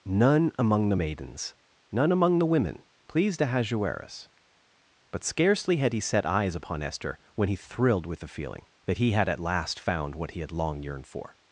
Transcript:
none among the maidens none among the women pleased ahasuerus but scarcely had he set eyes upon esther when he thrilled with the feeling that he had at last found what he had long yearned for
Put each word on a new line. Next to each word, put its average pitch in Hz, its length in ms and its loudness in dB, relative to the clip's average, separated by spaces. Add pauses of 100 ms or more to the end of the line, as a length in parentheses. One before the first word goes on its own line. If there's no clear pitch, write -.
none 131 540 4
among 107 320 4
the 98 60 4
maidens 76 600 -4 (360)
none 139 220 2
among 175 260 4
the 170 60 4
women 151 380 0 (260)
pleased 180 320 0
ahasuerus 113 880 -2 (800)
but - 140 -6
scarcely 185 540 2
had 135 140 2
he 117 60 -2
set 104 260 0
eyes 92 300 0
upon 78 300 -6
esther 69 340 -6 (160)
when 104 140 2
he 95 100 0
thrilled 110 500 0
with 85 140 -8
the 80 80 -12
feeling 58 380 -10 (180)
that - 140 0
he 117 140 4
had 98 180 2
at 78 100 -2
last 85 400 -4
found 76 340 -2
what 78 180 -6
he 85 100 -8
had 78 100 -8
long 80 300 -2
yearned 71 240 -10
for - 320 -12 (140)